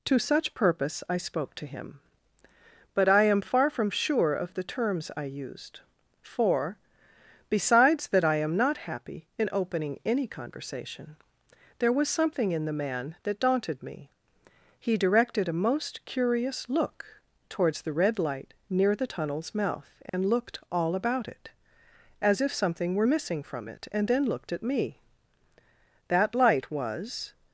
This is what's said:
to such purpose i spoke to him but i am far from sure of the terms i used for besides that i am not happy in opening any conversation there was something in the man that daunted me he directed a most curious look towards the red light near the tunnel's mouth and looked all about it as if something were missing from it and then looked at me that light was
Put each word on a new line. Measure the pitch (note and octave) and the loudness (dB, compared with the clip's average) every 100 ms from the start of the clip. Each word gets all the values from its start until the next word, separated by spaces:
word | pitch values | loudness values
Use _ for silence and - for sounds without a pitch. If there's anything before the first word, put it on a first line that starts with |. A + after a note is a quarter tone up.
to | - C4 | 2 2
such | - D4+ - | 4 0 0
purpose | - F3+ E3 C#3+ - - | 0 2 2 -4 -6 -4
i | F3+ | -4
spoke | - E3 C#3 | -4 -6 -6
to | - | -8
him | C#3+ B2+ - C#3 _ _ _ _ _ _ - _ _ | -12 -10 -12 -16 _ _ _ _ _ _ -20 _ _
but | - F#3+ | 2 6
i | G3+ | 6
am | G#3+ G3+ | 6 2
far | - B3+ C#4+ | 2 2 2
from | - G#3 | 0 -2
sure | - - C#4 D#3+ | -2 -2 2 2
of | D3 F3 | 0 -4
the | - | -6
terms | F#3 - A3+ F#3 - | -8 -4 -2 -2 -6
i | - | -8
used | C#3+ C#3 C3 B2+ - - _ _ _ _ | -8 -8 -10 -12 -16 -20 _ _ _ _
for | - - G#3+ C#3+ D3+ G#3+ _ _ _ _ - - _ | -12 0 2 2 0 -8 _ _ _ _ -20 -20 _
besides | G#3+ - A#3 C4 D#4+ - | 0 4 6 6 4 2
that | F#3+ | 2
i | E3 D#3 | 4 2
am | D3+ F3 | 0 0
not | C4 D4+ | 0 -2
happy | - B2+ - D#3 _ - | -8 -8 -10 -14 _ -4
in | A3 | -2
opening | G3 F#3 E3 D3+ - | 0 -2 -4 -4 -4
any | - B3+ C4 | -2 -2 -2
conversation | - A#2+ C3 - C3 C3+ - D3+ D3+ _ _ _ _ _ _ | -8 -10 -12 -10 -10 -10 -14 -16 -20 _ _ _ _ _ _
there | A#3+ | 2
was | B3+ D4 | 2 0
something | - D#4+ D4+ G#3 | 2 0 2 0
in | E3 | 0
the | D#3 | -2
man | D3+ C#3+ B2+ C3+ D#3+ | -2 -4 -4 -6 -6
that | G#3 G#3 | -6 0
daunted | B3+ B3+ - C#3 | 2 2 -2 -8
me | C3+ D3 C#3+ _ _ _ - _ _ _ | -8 -14 -18 _ _ _ -20 _ _ _
he | - A3 | -2 2
directed | F#3 G#3+ A#3+ - F3 | 4 4 2 0 -2
a | D#3+ | 0
most | G#3 D4 - - | 0 0 -4 -14
curious | - B3+ B3 A#3+ B3 B3 - | -8 -2 0 0 -2 -6 -4
look | C#4+ - _ - - _ _ _ | -2 -2 _ -20 -20 _ _ _
towards | - E3+ D#3 | 0 0 0
the | - | -4
red | D3 G3 G#3+ | 0 2 2
light | D#3+ C3+ - _ _ | -2 -4 -10 _ _
near | F#3 G3 | 2 2
the | G#3 | 2
tunnel's | B3+ - D3+ D3 - | -4 -2 -4 -4 -4
mouth | G#3 G3 - - _ | -2 -2 -4 -10 _
and | - F3+ F#3+ | -6 -2 2
looked | A#3+ - - _ | 0 -2 -18 _
all | F3 E3 | -2 0
about | F#3 A#3 B3+ G#3+ | 0 -2 -2 -6
it | - - _ _ _ _ - _ _ | -14 -20 _ _ _ _ -20 _ _
as | G#3 G3 | 2 2
if | - | 0
something | - F3+ E3 F3 | 0 -2 0 -2
were | F#3+ | 2
missing | A3+ D4+ - D#3+ | 2 2 -2 -6
from | - B2+ G#2+ | -6 -10 -10
it | - - | -12 -6
and | G#3 G#3 | -2 0
then | B3+ | 2
looked | C4+ B2+ - | 2 -2 -4
at | - | -6
me | A#3 C#4 C3+ - _ _ _ _ _ _ _ _ _ _ _ | -2 -2 -2 -6 _ _ _ _ _ _ _ _ _ _ _
that | F3+ G#3+ | 2 2
light | B3 B3 C#3+ - | 4 4 4 -2
was | D3 A#2+ A2 A3 - - _ _ | -4 -4 -4 -8 -10 -14 _ _